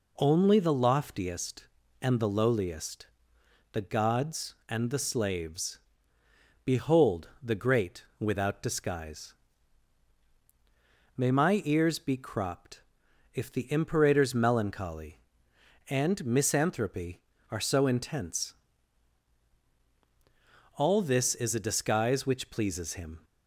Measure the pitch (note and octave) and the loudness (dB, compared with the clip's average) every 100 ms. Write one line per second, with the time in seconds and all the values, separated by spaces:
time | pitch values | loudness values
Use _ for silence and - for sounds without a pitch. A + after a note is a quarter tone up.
0 | _ - C#3+ E3 G3 G#3+ E3+ C3+ A#2+ C#3 | _ 0 2 6 6 6 4 4 4 2
1 | - - F2+ F2 - - - _ _ _ | -2 -6 -6 -6 -10 -14 -20 _ _ _
2 | C3 B2 A2 G2+ A2+ A2+ F#2 E2 - - | -2 0 2 2 2 2 -2 -6 -10 -14
3 | - _ _ _ _ _ _ A2+ G2 A#2 | -20 _ _ _ _ _ _ -8 -2 0
4 | A2 A#2+ D3+ - - - - A2+ A#2+ C3+ | 2 0 -2 -6 -12 -14 -8 -4 -2 -2
5 | - B2 G2+ F#2 D#2+ D#2+ - - _ _ | -2 -2 -2 -2 -6 -8 -10 -10 _ _
6 | _ _ _ _ _ _ - B2+ - E3 | _ _ _ _ _ _ -2 -2 4 6
7 | B2+ E2+ - _ A#2 G#2 B2 B2+ F2+ - | 6 2 -10 _ -6 -2 2 0 0 -10
8 | - _ G#2+ G2+ G2 - B2 - G#2+ F2 | -20 _ -2 0 -2 -2 -6 -6 -6 -8
9 | D#2+ D2+ - _ _ _ _ _ _ _ | -10 -14 -18 _ _ _ _ _ _ _
10 | _ _ _ _ _ _ _ _ _ _ | _ _ _ _ _ _ _ _ _ _
11 | _ - B2+ C3+ D#3+ G#3 D3 D3+ E3 D#3 | _ -2 2 4 4 2 2 2 2 0
12 | - C3 - A#2 F#2 F2 _ - _ _ | -4 -4 -4 -6 -6 -8 _ -20 _ _
13 | _ _ _ - - - A#2+ D3 D#3+ D#3+ | _ _ _ -10 -8 -8 -4 -4 0 4
14 | D3 C#3+ C3 B2 A#2 A#2+ G2+ - F#2 D#2+ | 6 6 4 2 2 2 -2 -4 -8 -8
15 | D#2 - _ _ _ _ _ _ - C3+ | -14 -18 _ _ _ _ _ _ -6 -2
16 | D3+ G3 C3+ B2 C#3+ D3 E3 - G2+ G2 | 0 -2 0 2 2 2 0 -2 -6 -4
17 | F2 F2 _ _ _ G#2+ - C#3 C3+ B2 | -10 -12 _ _ _ -6 0 2 2 0
18 | - D3+ F2 - - _ _ _ _ _ | -2 -8 -6 -8 -8 _ _ _ _ _
19 | _ _ _ _ _ _ _ _ _ _ | _ _ _ _ _ _ _ _ _ _
20 | _ _ _ _ _ - _ - D3 G#3 | _ _ _ _ _ -20 _ -2 2 2
21 | E3 B2+ - - A#2+ A#2 F#2 - - A2 | 2 0 0 -2 -2 -2 -2 -4 0 0
22 | A2+ C3+ C3 B2+ - - G#2 F2+ E2 - | 2 0 0 -4 -4 -4 -4 -4 -10 -10
23 | D#2+ D#2+ _ _ | -12 -14 _ _